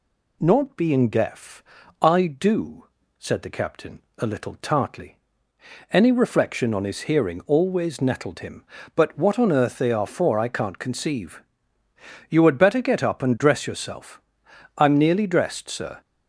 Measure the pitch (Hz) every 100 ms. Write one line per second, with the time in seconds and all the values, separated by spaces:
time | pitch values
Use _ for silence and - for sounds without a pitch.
0 | _ _ _ _ 165 240 294 - 170 135
1 | 120 110 104 - - - _ - - _
2 | 160 180 180 131 196 208 78 - _ _
3 | _ _ - 104 - - 92 - - -
4 | _ - 117 104 - - - 151 101 -
5 | - _ _ _ _ _ - - _ 175
6 | 240 247 220 160 113 - 120 104 101 95
7 | - 151 98 85 - 147 185 185 170 -
8 | 131 120 98 87 104 - _ - - -
9 | 156 - 185 202 233 139 120 - 127 113
10 | 98 - 175 107 120 - 107 - 131 117
11 | 165 135 82 - _ _ _ _ _ _
12 | - - _ 160 160 135 190 254 247 226
13 | 113 - 131 117 147 131 - 101 - -
14 | - - _ _ _ - - - 147 143
15 | 156 185 208 170 104 - - - 82 -
16 | _ _